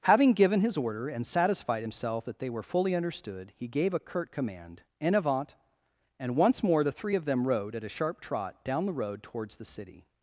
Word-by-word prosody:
Having 275 -3 +9
given 200 -1 +6
his 225 -2 +1
order 120 -1 -2
and 120 -5 -4
satisfied 175 - +1
himself 115 +1 -4
that - - -9
they 130 - -5
were 115 -2 -5
fully 180 - +1
understood, 105 - -5
he 120 - -8
gave 150 +10 0
a 165 - +1
curt 175 +1 -5
command, 90 - -7 0.2
"En 165 +5 +2
avant," 145 -9 +1 0.7
and 125 -1 -3
once 225 - +5
more 165 -8 +4
the 145 - +1
three 205 +4 -1
of 180 -6 +1
them 130 -3 +1
rode 110 -4 -1
at 110 - -6
a 105 - -7
sharp 160 - -3
trot - - -6
down 135 +8 -1
the 195 - -1
road 105 - -5
towards 110 -3 -8
the - - -14
city. - - -11
140 Hz, 215 wpm, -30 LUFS, 115-180 Hz, 0.7 s, Having